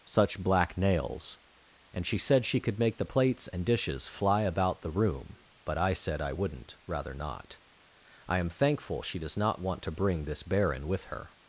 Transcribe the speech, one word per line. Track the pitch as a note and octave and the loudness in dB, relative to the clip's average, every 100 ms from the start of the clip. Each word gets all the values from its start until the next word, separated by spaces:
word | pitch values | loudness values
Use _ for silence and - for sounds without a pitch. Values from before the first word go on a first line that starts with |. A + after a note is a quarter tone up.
Such | - - G2+ - | 2 2 2 2
black | F#2 F#2 F2 - | 2 4 2 2
nails, | G2 F2 A#1+ - - - - - - - - | 4 4 0 -6 -8 -12 -20 -20 -20 -20 -10
and | F#2 | -6
she | F2 G#2 | -2 -2
said | - C3+ | 4 4
she | A#2+ C3 | 4 0
could | A#2+ G#2 | 0 2
make | A#2 - | 0 2
the | |
plates | F#2 C3 C3 A#2+ - | 0 2 2 2 -4
and | F2+ | -2
dishes | F2+ A#2 - C2+ - | 2 2 0 -4 -6
fly | - G2 G#2 | 0 2 4
about | G#2 E2+ F#2 - | 2 2 0 0
the | E2 | -4
room, | E2 G#2+ C2+ - - - - | 2 2 0 -8 -18 -20 -10
but | - D2+ | -4 0
I | F#2 | 2
said | F#2 - D2 | 2 -2 -2
I | D2 | -2
wouldn't | D2 F#2+ C#2 A#1 - - | -2 -2 -4 -14 -16 -6
rather | D#2 C#2+ | -6 -4
not. | C2+ D2 G1+ - - - - - - - - - | -6 -6 -8 -12 -18 -18 -20 -20 -20 -20 -20 -4
I | F#2 | -2
am | E2+ | -2
thankful | - C#3 D3 - D2 | 0 2 2 -2 -6
she | - - | -4 -6
does | D#2+ - | -6 0
not | G#2+ - | 0 0
want | F#2 F2+ | -4 -4
to | - | -6
bring | D#2+ G2 E2+ D2 | 0 0 0 -2
this | D2+ | -6
baron | - F#2+ F#2+ C2 D2 | 0 2 2 0 -2
with | F#2+ - | -4 -4
her." | - - - | -12 -12 -20